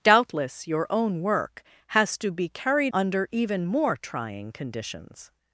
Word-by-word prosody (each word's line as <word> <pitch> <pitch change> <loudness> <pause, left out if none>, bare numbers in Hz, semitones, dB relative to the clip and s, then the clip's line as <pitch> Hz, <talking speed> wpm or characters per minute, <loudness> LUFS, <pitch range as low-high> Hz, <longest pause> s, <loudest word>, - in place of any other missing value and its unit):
Doubtless 195 - +5
your 160 0 -1
own 210 -5 0
work 210 +3 -1 0.2
has 215 -2 +4
to 205 -3 -2
be 175 0 -3
carried 270 - +1
under 190 -1 0
even 215 -6 -1
more 290 - +2
trying 105 -1 -8
conditions." 115 -3 -10
190 Hz, 140 wpm, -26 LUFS, 155-220 Hz, 0.2 s, Doubtless